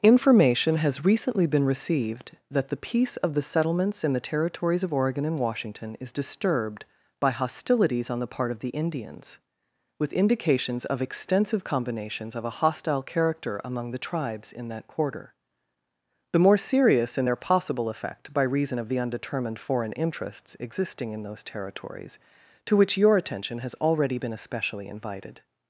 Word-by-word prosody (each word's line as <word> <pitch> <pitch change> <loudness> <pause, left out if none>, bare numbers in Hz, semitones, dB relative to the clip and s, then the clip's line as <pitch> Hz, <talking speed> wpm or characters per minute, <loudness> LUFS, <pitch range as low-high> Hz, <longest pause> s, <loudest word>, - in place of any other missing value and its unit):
Information 215 - +7
has 145 -1 0
recently 215 -1 +4
been 150 -3 +3
received 135 -3 -1
that 135 -1 -1
the - - -3
peace 245 +1 -1
of 165 -4 -1
the 145 - +3
settlements 170 +7 0
in 150 -3 +2
the 125 -1 -2
Territories 170 +3 0
of 185 -5 -2
Oregon 135 +1 0
and 160 +1 -1
Washington 110 -3 -4
is 130 -1 -10
disturbed 130 - -2 0.3
by 140 - +4
hostilities 130 - +1
on 120 -1 -2
the 125 - -2
part 125 +1 -3
of 120 -2 -6
the 125 - -3
Indians, 150 -4 -6 0.6
with 150 -1 -1
indications 155 - +2
of 135 -1 -2
extensive 195 - 0
combinations 115 -4 -4
of 115 - -6
a 120 -1 -5
hostile 155 -3 +1
character 160 - -1
among 120 -1 -6
the 130 - -6
tribes 115 -10 -5
in 120 -1 -10
that 110 -1 -9
quarter, 150 -4 -4 1.0
the 170 - +4
more 195 +4 +8
serious 200 - +4
in 130 -1 +1
their 125 -1 +2
possible 180 -9 0
effect 110 +5 -9
by 140 -2 +3
reason 135 -1 0
of 115 - -5
the 130 +1 -1
undetermined 120 -1 -4
foreign 120 -2 -2
interests 160 0 -5
existing 125 -1 -5
in 110 0 -7
those 105 +1 -10
Territories, 100 -2 -10 0.5
to 210 - +4
which 200 0 +6
your 210 +1 +7
attention 120 - -4
has 125 0 -7
already 155 -5 +2
been 125 -2 -4
especially 110 -3 -5
invited. 105 -1 -10
135 Hz, 165 wpm, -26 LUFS, 120-165 Hz, 1.0 s, more